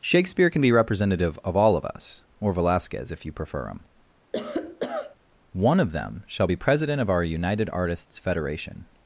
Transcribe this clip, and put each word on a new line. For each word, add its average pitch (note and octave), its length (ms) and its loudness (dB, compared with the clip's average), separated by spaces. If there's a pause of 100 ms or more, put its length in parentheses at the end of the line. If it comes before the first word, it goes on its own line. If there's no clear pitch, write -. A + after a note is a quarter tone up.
Shakespeare F3+ 460 4
can D#3 140 2
be B2+ 80 6
representative G2 720 2
of F2 120 -2
all G#2 220 6
of D2 80 -4
us, - 400 -10 (140)
or G#2 140 0
Velasquez F2 580 0
if E2 120 -10
you D#2 80 -8
prefer D2 360 -8
him. G1+ 180 -14 (1700)
One B2 260 4
of G#2+ 140 0
them A1 340 -8
shall F#2+ 220 0
be F2 100 2
President C#3+ 460 0
of G2+ 80 0
our F2 120 2
United F2 480 -2
Artists' F2 480 -4
Federation. E2 680 -6 (180)